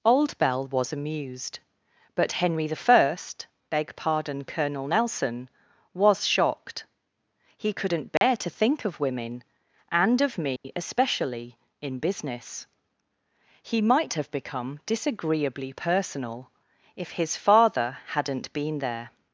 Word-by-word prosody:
Old 270 +6 +5
Bell 130 +1 +2
was 130 -1 -1
amused, 145 -4 -6 0.6
but - - +2
Henry 165 -3 +1
the 155 0 -3
First 180 - +4 0.2
beg 155 0 -2
pardon, 150 -3 -2
Colonel 145 -3 -3
Nelson 135 - 0 0.4
was 200 +1 +5
shocked. - - +1 0.7
He 215 -1 -1
couldn't 170 -7 -3
bear 250 -2 +4
to 175 - -4
think 230 - +1
of 170 -7 -4
women, 125 -3 -3 0.5
and 200 +10 +4
of 280 -8 +1
me 135 -4 -4
especially, 125 - -1 0.2
in 130 -3 -6
business. 135 -10 -5 1.0
He 225 -1 -1
might 255 +9 +4
have 150 -3 -4
become 135 -1 -6
disagreeably 155 - -2
personal 135 -10 -2 0.5
if 180 -3 -8
his 165 -2 -1
father 205 - +5
hadn't 140 -3 -3
been 150 0 -3
there." 120 -3 -4
150 Hz, 120 wpm, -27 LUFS, 130-195 Hz, 1.0 s, Old